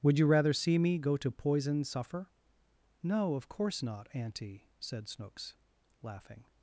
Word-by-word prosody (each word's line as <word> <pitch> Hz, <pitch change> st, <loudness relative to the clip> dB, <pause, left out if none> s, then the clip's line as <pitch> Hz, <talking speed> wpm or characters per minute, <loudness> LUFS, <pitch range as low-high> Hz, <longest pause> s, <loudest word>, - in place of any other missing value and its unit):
Would 145 Hz, 0 st, +6 dB
you 155 Hz, -, +7 dB
rather 150 Hz, 0 st, +6 dB
see 170 Hz, +5 st, +3 dB
me 175 Hz, +1 st, +3 dB
go 145 Hz, -2 st, +1 dB
to 135 Hz, -2 st, -2 dB
poison 145 Hz, +3 st, 0 dB
suffer?" 140 Hz, +7 st, -7 dB, 0.7 s
"No, 190 Hz, -3 st, +1 dB
of 130 Hz, -2 st, -7 dB
course 210 Hz, -7 st, -3 dB
not, 105 Hz, -4 st, -7 dB
auntie," 110 Hz, -4 st, -9 dB
said 110 Hz, -4 st, -8 dB
Snooks, 105 Hz, -5 st, -10 dB, 0.5 s
laughing. -, -, -14 dB
145 Hz, 155 wpm, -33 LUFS, 120-170 Hz, 0.7 s, you